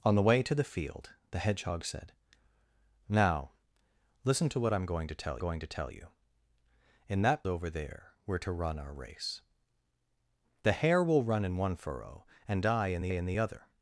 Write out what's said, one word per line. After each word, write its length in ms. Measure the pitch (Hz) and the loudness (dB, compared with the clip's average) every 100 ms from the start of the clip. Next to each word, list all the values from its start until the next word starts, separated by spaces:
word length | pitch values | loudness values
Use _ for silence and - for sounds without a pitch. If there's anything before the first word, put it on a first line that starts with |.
On 120 | 113 | 4
the 80 | 104 | 4
way 180 | 101 123 | 6 4
to 140 | 127 | 2
the 80 | 147 | -2
field, 500 | 139 - 73 - - - _ | -2 -4 -6 -8 -16 -20 _
the 80 | 87 | -2
Hedgehog 480 | 101 101 - 85 | 0 0 -4 -4
said: 280 | - - - _ _ _ _ _ _ _ _ _ - | -6 -10 -12 _ _ _ _ _ _ _ _ _ 0
"Now, 440 | 104 98 78 69 _ _ _ _ _ _ _ | 4 4 4 -4 _ _ _ _ _ _ _
listen 260 | 127 135 156 | -2 0 0
to 100 | 127 | 0
what 140 | 117 | 0
I'm 140 | 101 92 | 0 0
going 200 | 85 78 | -2 -4
to 160 | 76 | -6
tell 160 | 82 64 | -6 -4
going 200 | 87 82 | -4 -4
to 160 | 78 | -6
tell 160 | - 67 | -8 -8
you. 180 | - - _ _ _ _ _ _ _ _ _ - | -10 -20 _ _ _ _ _ _ _ _ _ -4
In 140 | 98 | 2
that 240 | 110 151 95 | 2 2 -2
over 220 | 87 85 | -2 -4
there 440 | 80 73 - - _ | -6 -8 -12 -20 _
we're 180 | - 92 | -4 -4
to 80 | - | -2
run 260 | 87 82 76 | -2 -2 -4
our 160 | 69 | -8
race. 480 | 71 60 - - - _ _ _ _ _ _ _ _ _ _ _ _ | -12 -14 -10 -10 -10 _ _ _ _ _ _ _ _ _ _ _ _
The 100 | 107 | 0
Hare 320 | 98 156 180 | 2 4 4
will 180 | 170 156 | 6 4
run 220 | 113 110 | 4 2
in 100 | 95 | 2
one 220 | 90 95 85 | 0 0 -2
furrow, 480 | - 64 53 - _ - - | -6 -8 -10 -18 _ -18 -2
and 160 | 98 | 0
I 220 | 107 117 98 | 2 2 0
in 140 | 87 | 0
the 120 | 90 | -2
in 140 | 90 90 | -2 -2
the 120 | 98 | 0
other. 300 | 110 - - _ | -2 -4 -20 _